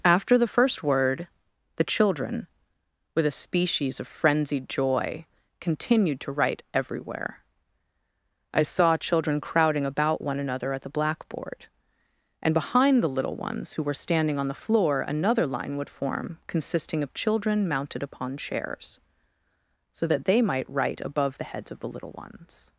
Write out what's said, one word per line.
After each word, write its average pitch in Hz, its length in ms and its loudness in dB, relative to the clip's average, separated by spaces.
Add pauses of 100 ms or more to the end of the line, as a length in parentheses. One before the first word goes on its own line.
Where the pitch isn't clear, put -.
After 185 340 6
the 233 80 4
first - 340 2
word, 135 460 0 (480)
the - 80 0
children, 143 640 0 (680)
with 156 120 2
a 147 100 -2
species 165 640 -2
of 127 80 -8
frenzied 147 600 2
joy, 135 600 -2 (320)
continued 175 640 2
to - 100 -6
write 139 320 0 (100)
everywhere. - 720 -4 (1040)
I 156 120 4
saw 165 340 4
children 156 420 0
crowding 151 460 2
about 151 340 0
one 139 200 -2
another 135 340 -2
at 135 80 -4
the - 80 -10
blackboard, - 760 -4 (760)
and 160 140 2
behind 254 480 4
the 135 120 -2
little - 200 -2
ones - 380 -6
who 156 100 -2
were 143 200 -4
standing 156 360 0
on 139 80 0
the 135 80 -4
floor 170 460 2
another 175 440 0
line 139 320 -4
would 143 120 -4
form - 580 -4
consisting 156 560 -2
of 143 100 -6
children 214 540 0
mounted 143 340 -2
upon 135 360 -6
chairs, - 600 -8 (960)
so - 140 -4
that 143 180 0
they 208 160 4
might 147 300 0
write 135 320 -2
above 139 340 -2
the - 160 -10
heads - 200 -8
of - 80 -12
the 120 100 -6
little - 240 -10
ones. - 540 -18 (100)